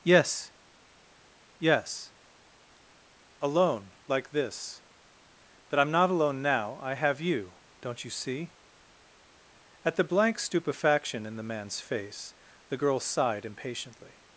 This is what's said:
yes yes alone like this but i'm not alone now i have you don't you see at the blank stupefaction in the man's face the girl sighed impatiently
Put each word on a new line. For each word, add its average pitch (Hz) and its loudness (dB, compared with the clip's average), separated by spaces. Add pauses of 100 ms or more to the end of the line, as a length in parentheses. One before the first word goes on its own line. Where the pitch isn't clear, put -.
yes - 6 (1080)
yes 156 2 (1300)
alone 143 2 (140)
like 135 0
this - -4 (880)
but 147 2
i'm 143 4
not 180 4
alone 147 0
now 127 0
i 135 -4
have 139 0
you 127 -2 (260)
don't 123 -8
you 117 -10
see 143 -8 (1300)
at 165 0
the 185 2
blank 214 2
stupefaction 147 0
in 110 -10
the 110 -8
man's 110 -8
face - -8 (340)
the 135 -4
girl 135 0
sighed 113 -2
impatiently - -12 (140)